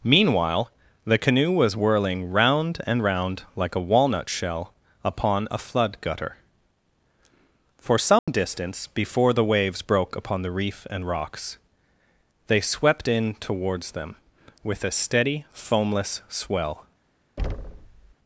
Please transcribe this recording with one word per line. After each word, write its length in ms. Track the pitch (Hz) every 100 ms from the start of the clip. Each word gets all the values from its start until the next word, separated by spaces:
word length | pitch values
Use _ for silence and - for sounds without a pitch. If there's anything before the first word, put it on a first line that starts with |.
Meanwhile 680 | 117 156 208 98 82 85 117 _ _ _
the 120 | - 113
canoe 340 | - 127 156
was 240 | 185 117
whirling 560 | 101 107 107 98 92 90
round 480 | 95 120 147 165 165
and 180 | - 120
round 400 | 104 92 92 92 -
like 200 | - 90
a 40 | 95
walnut 500 | 87 117 139 92 -
shell 440 | - 90 82 90 _ _ _
upon 440 | - - 107 98 107
a 80 | 110
flood 400 | - 127 110 -
gutter. 360 | - 78 - - _ _ _ _ _ _ _ _ _ _ _ _ _ _
For 200 | - 113
some 360 | - 214 -
distance 560 | 117 92 - 90 - -
before 440 | - 101 123 123
the 120 | 117
waves 380 | 110 104 98 87
broke 360 | - 101 90 -
upon 260 | - 95
the 80 | 92
reef 360 | 90 101 - -
and 160 | 98 90
rocks 520 | 85 76 - - - _ _ _ _ _ _ _ _ -
they 120 | 107
swept 460 | - - 151 151 -
in 280 | 113 110
towards 580 | 104 - 98 95 90 -
them 240 | 87 80 - _ _ - _
with 180 | 110 98
a 80 | 95
steady 540 | - - 120 127 151 -
foamless 680 | - - 110 104 101 98 - -
swell. 600 | - - 92 76 78 - _ _ _ _ - - - - - - - - _